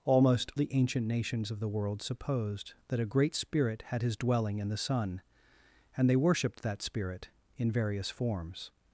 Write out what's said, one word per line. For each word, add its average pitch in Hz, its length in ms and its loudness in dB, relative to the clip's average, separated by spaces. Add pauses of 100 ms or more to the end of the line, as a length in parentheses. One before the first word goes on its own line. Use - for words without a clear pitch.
Almost 131 500 4
the 143 180 0
ancient 127 340 2
nations 113 460 -2
of 104 80 -6
the 110 80 -2
world 104 340 -2
supposed 113 720 -4 (140)
that 117 120 -2
a 117 60 0
Great 135 300 0
Spirit 120 520 -2
had 120 140 -4
his 117 160 0
dwelling 113 400 0
in 101 120 -2
the 107 80 -2
sun, 101 440 -2 (720)
and 127 140 4
they 127 60 6
worshipped 143 480 2
that 104 180 -4
Spirit - 480 -6 (280)
in 117 140 2
various 104 380 0
forms. 95 640 -4 (220)